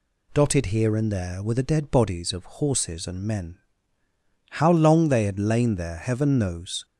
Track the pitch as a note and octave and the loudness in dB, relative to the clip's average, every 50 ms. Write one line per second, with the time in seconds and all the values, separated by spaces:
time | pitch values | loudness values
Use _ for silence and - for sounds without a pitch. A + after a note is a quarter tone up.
0 | _ _ _ _ _ _ - D3 D3 C#3+ - C#3+ A#2+ F#2 G2+ A2+ A2 A2 G#2+ A2 | _ _ _ _ _ _ 2 2 2 4 2 0 0 0 0 0 0 2 0 0
1 | A2 A2 G#2 F#2 F2+ F2+ F2+ F#2 G2+ A2 A#2 B2+ C3 - D#3 D3+ D3+ - - C3+ | 0 -2 -2 -4 -4 -6 -8 -6 -4 -2 -2 -2 -2 0 -2 -2 -2 2 2 2
2 | A2+ G2 F#2 E2+ F2 - - F2 - - - - D3 C#3+ C3 - - - E2 D#2+ | 2 2 -2 -6 -6 -8 -8 -8 -12 -14 -6 -4 -2 -2 0 -2 -4 -4 -8 -10
3 | - - F#2 F#2 G2 G#2+ A2 G2+ F2 E2 E2+ _ _ _ _ _ _ _ _ _ | -10 -10 -8 -6 -4 -4 -4 -4 -6 -10 -14 _ _ _ _ _ _ _ _ _
4 | _ _ _ _ _ _ _ _ _ _ - - C#3+ E3 F3 E3 D#3 D#3 D#3 E3 | _ _ _ _ _ _ _ _ _ _ -4 2 4 4 6 6 6 6 6 6
5 | E3 D3+ C3+ A#2 G#2+ G2+ F#2+ G2 G2+ G#2+ A2+ A#2+ A#2+ A#2 G#2+ F2 E2+ E2 E2 E2+ | 4 2 2 2 0 0 -2 -2 0 0 2 2 0 0 -2 -4 -6 -8 -10 -8
6 | - - B2+ A#2 D3 C#3+ C#3 B2+ G#2 F#2 E2+ E2+ F2+ - - - - _ _ | -6 -6 -4 0 0 0 2 2 0 -2 -4 -8 -10 -10 -10 -10 -10 _ _